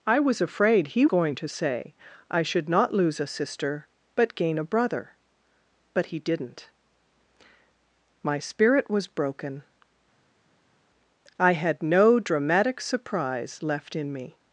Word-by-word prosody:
I 225 Hz, +5 st, +5 dB
was 265 Hz, -8 st, +1 dB
afraid 205 Hz, +1 st, +3 dB
he 245 Hz, -, +3 dB
going 165 Hz, -, +1 dB
to 155 Hz, -, -7 dB
say 145 Hz, -1 st, -4 dB, 0.4 s
I 170 Hz, -1 st, +2 dB
should 165 Hz, +1 st, -2 dB
not 180 Hz, +4 st, +3 dB
lose 170 Hz, -7 st, +1 dB
a 150 Hz, -, -3 dB
sister 145 Hz, 0 st, -5 dB, 0.3 s
but 235 Hz, -1 st, +2 dB
gain 160 Hz, -3 st, -1 dB
a 155 Hz, -, -3 dB
brother; 235 Hz, +8 st, -2 dB, 0.8 s
but 180 Hz, -2 st, +1 dB
he 165 Hz, -, -7 dB
didn't. 150 Hz, -6 st, -6 dB, 1.5 s
My 145 Hz, 0 st, -1 dB
spirit 225 Hz, -, +3 dB
was 205 Hz, -3 st, 0 dB
broken; 140 Hz, -4 st, -6 dB, 1.8 s
I 180 Hz, 0 st, +6 dB
had 165 Hz, -2 st, -1 dB
no 195 Hz, +9 st, +6 dB
dramatic 180 Hz, -, +1 dB
surprise 160 Hz, -, -4 dB
left 150 Hz, -2 st, -4 dB
in 150 Hz, -3 st, -5 dB
me. 130 Hz, -3 st, -11 dB
165 Hz, 130 wpm, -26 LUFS, 150-205 Hz, 1.8 s, I